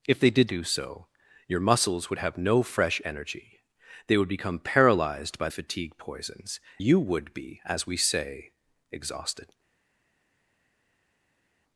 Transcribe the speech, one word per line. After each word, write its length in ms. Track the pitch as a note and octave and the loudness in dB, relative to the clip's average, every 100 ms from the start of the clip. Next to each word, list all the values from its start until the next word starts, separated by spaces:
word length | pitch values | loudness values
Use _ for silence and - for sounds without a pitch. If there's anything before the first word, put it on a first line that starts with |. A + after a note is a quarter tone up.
| - | 2
If 120 | C3 | 4
they 120 | C3 | 6
did 180 | A#2 A2+ | 6 4
do 160 | F#2 | 2
so, 440 | E2+ - C2+ - - _ _ _ - | -4 -6 -6 -12 -18 _ _ _ -4
your 140 | F2 | 0
muscles 480 | G2 A#2 G#2 F2 - | 4 4 4 -2 -6
would 100 | E2+ | -6
have 180 | F2+ F2 | -6 -2
no 260 | F#2 A#2+ | 2 2
fresh 380 | A#2+ - A2 - | 2 0 0 0
energy; 600 | E2+ D2 D2 - _ _ _ _ - - - | -6 -10 -12 -14 _ _ _ _ -20 -20 0
they 100 | G#2+ | 2
would 100 | F#2 | 2
become 320 | F#2+ G#2 F2 | -2 -4 -6
paralyzed 760 | - C#3 C3 F#2+ D#2 C#2+ D2+ - | 0 6 6 6 0 -4 -10 -6
by 100 | D#2+ | -6
fatigue 460 | - D#2 G2 E2 _ | -6 -8 -8 -8 _
poisons, 640 | - C#2 - - - - _ - | -14 -12 -12 -14 -14 -14 _ -4
you 160 | G2+ F#3 | 4 4
would 340 | A2+ E2 C#2+ | 4 -2 -4
be, 260 | - C2 - | -12 -12 -14
as 220 | - E2+ - | -6 -4 -4
we 100 | F2+ | -2
say, 540 | - F2 C#2 C#2 - _ _ _ _ | 0 0 -4 -12 -18 _ _ _ _
exhausted. 640 | - D2+ - - - - _ _ _ _ _ _ _ _ _ _ _ _ _ _ _ _ _ _ _ _ _ _ | -12 -10 -8 -10 -10 -18 _ _ _ _ _ _ _ _ _ _ _ _ _ _ _ _ _ _ _ _ _ _